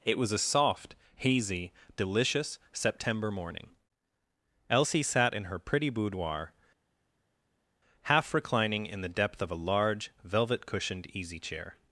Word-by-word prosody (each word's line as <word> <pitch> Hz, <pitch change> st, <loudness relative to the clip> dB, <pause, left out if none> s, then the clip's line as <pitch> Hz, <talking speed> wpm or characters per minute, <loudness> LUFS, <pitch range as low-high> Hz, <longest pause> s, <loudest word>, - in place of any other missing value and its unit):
It 110 Hz, -, +2 dB
was 120 Hz, -4 st, 0 dB
a 105 Hz, -, +1 dB
soft, 145 Hz, 0 st, +3 dB, 0.2 s
hazy, 100 Hz, -9 st, +1 dB, 0.2 s
delicious 125 Hz, +10 st, +1 dB, 0.2 s
September 110 Hz, -2 st, -1 dB
morning; 90 Hz, -4 st, -8 dB, 1.0 s
Elsie 150 Hz, +2 st, +4 dB
sat 120 Hz, -3 st, +4 dB
in 105 Hz, -2 st, -5 dB
her 90 Hz, -1 st, -7 dB
pretty 145 Hz, -, +1 dB
boudoir, 85 Hz, -, -4 dB, 1.5 s
half -, -, +4 dB
reclining 110 Hz, -3 st, +2 dB
in 100 Hz, -2 st, -9 dB
the 90 Hz, -, -4 dB
depth 100 Hz, +4 st, -1 dB
of 100 Hz, -, -3 dB
a -, -, -4 dB
large 105 Hz, +5 st, 0 dB
velvet 115 Hz, +6 st, 0 dB
cushioned 95 Hz, -3 st, -4 dB
easy 85 Hz, -4 st, -7 dB
chair. -, -, -9 dB
105 Hz, 130 wpm, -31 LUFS, 90-120 Hz, 1.5 s, Elsie